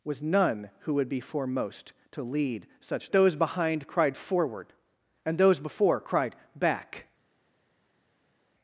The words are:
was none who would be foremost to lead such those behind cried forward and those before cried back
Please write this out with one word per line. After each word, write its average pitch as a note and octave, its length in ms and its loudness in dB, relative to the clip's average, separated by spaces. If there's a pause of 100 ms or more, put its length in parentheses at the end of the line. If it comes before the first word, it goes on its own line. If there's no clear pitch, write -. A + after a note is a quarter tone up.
was C#3+ 180 -6
none D3 500 0 (100)
who D3+ 140 -2
would C#3 140 0
be C3 100 -2
foremost B2+ 720 -6 (200)
to D3+ 100 -8
lead B2 440 -4 (140)
such - 300 -8
those F#3+ 240 4
behind D#3+ 540 -2
cried D3 280 0
forward C3 560 -4 (520)
and D#3+ 120 -2
those F#3 220 6
before D3+ 400 2
cried C3+ 380 -2 (180)
back - 540 -4 (1600)